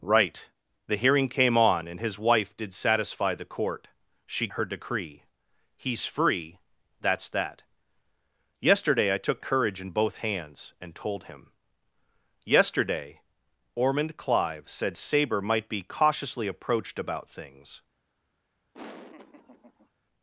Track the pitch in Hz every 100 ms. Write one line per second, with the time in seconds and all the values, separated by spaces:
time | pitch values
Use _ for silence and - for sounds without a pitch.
0 | 87 110 95 - - _ _ _ - 104
1 | 123 143 131 - 127 117 113 87 82 87
2 | 113 98 110 117 101 - 107 - 117 110
3 | 104 - 98 90 87 - 104 85 - _
4 | _ _ - - 110 104 101 92 - 117
5 | 82 71 _ _ _ _ _ _ 131 113
6 | - - 160 98 80 90 _ _ _ _
7 | 101 92 - 101 85 - _ _ _ _
8 | _ _ _ _ _ _ 139 196 - 123
9 | 101 98 - 135 - 135 113 95 95 87
10 | 107 - 110 98 76 73 - _ 87 82
11 | 110 101 - 71 60 _ _ _ _ _
12 | _ _ _ _ - 143 190 - 98 85
13 | 71 87 _ _ _ _ _ - 131 139
14 | 156 - - 113 87 78 - - 104 87
15 | - 147 143 104 101 113 - 104 - -
16 | 151 147 135 - 101 90 - 117 - -
17 | 90 78 - - 73 67 69 - _ _
18 | _ _ _ _ _ _ _ - - -
19 | - 311 - 302 _ - 240 _ 220 _
20 | _ _